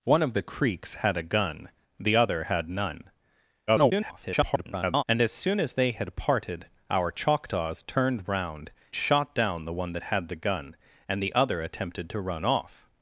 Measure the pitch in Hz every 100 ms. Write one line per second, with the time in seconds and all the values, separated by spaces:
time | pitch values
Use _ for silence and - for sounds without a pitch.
0 | - 156 147 104 - - 135 90 - -
1 | 107 87 85 107 92 78 - _ _ _
2 | 104 110 113 85 78 90 80 90 98 76
3 | - _ _ _ _ _ - 113 139 196
4 | 208 - - 92 - - - 95 92 139
5 | 127 113 117 - 180 208 151 - 127 113
6 | 92 - - 123 - - - _ _ 95
7 | 87 - - 151 - 92 80 82 - -
8 | 131 120 92 98 87 78 76 - _ -
9 | - 147 143 - 107 85 80 87 87 85
10 | - 101 82 85 104 90 69 - _ _
11 | - 98 98 - 131 87 80 - 90 87
12 | 82 110 92 82 98 127 - - _ _